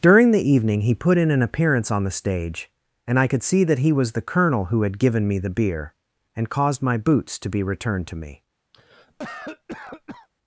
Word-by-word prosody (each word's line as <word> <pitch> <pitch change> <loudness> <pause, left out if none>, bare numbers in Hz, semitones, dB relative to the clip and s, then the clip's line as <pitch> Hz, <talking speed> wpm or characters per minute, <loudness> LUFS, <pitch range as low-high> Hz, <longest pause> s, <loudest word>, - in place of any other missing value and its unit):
During 210 +7 +8
the 205 -3 +3
evening 110 -8 +2
he 120 +3 +1
put 175 - +2
in 165 -2 +2
an 135 -4 +2
appearance 130 -4 0
on 100 -2 -1
the 95 - -4
stage, 85 -4 -6 0.3
and 125 +2 +1
I 130 - +4
could 130 -2 -2
see 190 0 +2
that 155 -5 +1
he 155 +4 +2
was 130 -6 0
the 115 - -4
colonel 150 - 0
who 110 +3 -1
had 100 -1 -4
given 115 -3 +1
me 100 -1 -1
the 100 +1 -5
beer, 90 -7 -4 0.4
and 115 0 -4
caused 140 -1 -1
my 125 -3 0
boots 125 +3 0
to - - -8
be 100 0 -3
returned 95 -2 -5
to - - -12
me. 75 -3 -14
115 Hz, 200 wpm, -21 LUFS, 100-145 Hz, 0.4 s, During